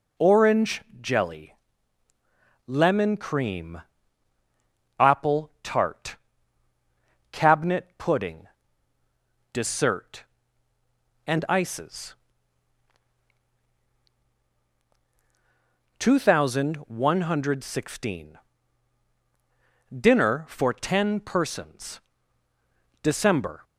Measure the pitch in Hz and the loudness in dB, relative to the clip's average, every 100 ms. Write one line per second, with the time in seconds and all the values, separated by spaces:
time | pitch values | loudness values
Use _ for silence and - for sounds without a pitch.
0 | _ _ 170 208 220 220 220 - - 123 | _ _ 4 6 4 4 0 -4 -12 -16
1 | 120 123 87 80 78 _ _ _ _ _ | -2 0 0 -6 -18 _ _ _ _ _
2 | _ _ _ _ _ _ - 135 170 202 | _ _ _ _ _ _ -6 2 2 2
3 | 208 208 - 147 120 92 82 85 - _ | 0 -2 -4 -4 -2 -6 -10 -16 -18 _
4 | _ _ _ _ _ _ _ _ _ - | _ _ _ _ _ _ _ _ _ 2
5 | 135 143 151 147 156 _ - 127 87 - | 4 4 0 -2 -4 _ -6 -2 -2 -4
6 | - - _ _ _ _ _ _ _ _ | -18 -18 _ _ _ _ _ _ _ _
7 | _ _ _ - 160 156 170 180 - _ | _ _ _ 2 4 4 0 -4 -8 _
8 | - 139 95 80 87 _ _ _ _ _ | -2 -2 -2 -10 -20 _ _ _ _ _
9 | _ _ _ _ _ 123 110 - 135 90 | _ _ _ _ _ -6 -6 0 0 0
10 | _ - _ _ _ _ _ _ _ _ | _ -20 _ _ _ _ _ _ _ _
11 | _ _ - 160 - 190 175 - 80 - | _ _ -4 -4 0 -2 -2 -10 -16 -18
12 | - - _ _ _ _ _ _ _ _ | -18 -20 _ _ _ _ _ _ _ _
13 | _ _ _ _ _ _ _ _ _ _ | _ _ _ _ _ _ _ _ _ _
14 | _ _ _ _ _ _ _ _ _ _ | _ _ _ _ _ _ _ _ _ _
15 | _ _ _ _ _ _ _ _ _ _ | _ _ _ _ _ _ _ _ _ _
16 | 220 269 214 160 139 131 143 156 - 113 | 2 4 4 4 2 0 -4 -6 -10 -2
17 | 139 180 165 156 143 139 - 131 - - | 0 0 -2 -2 -2 -4 -6 -8 -8 -10
18 | 113 87 76 - _ _ _ _ _ _ | -8 -10 -14 -20 _ _ _ _ _ _
19 | _ _ _ _ _ _ _ _ _ 131 | _ _ _ _ _ _ _ _ _ 2
20 | 208 247 110 135 160 - 127 - - 190 | 4 6 4 0 -8 -2 0 0 -2 0
21 | 208 208 - 185 151 - 78 - - - | 0 -2 -2 -2 -2 -6 -14 -18 -18 -18
22 | _ _ _ _ _ _ _ _ _ _ | _ _ _ _ _ _ _ _ _ _
23 | 156 143 208 160 90 76 _ | -2 2 2 2 -2 -12 _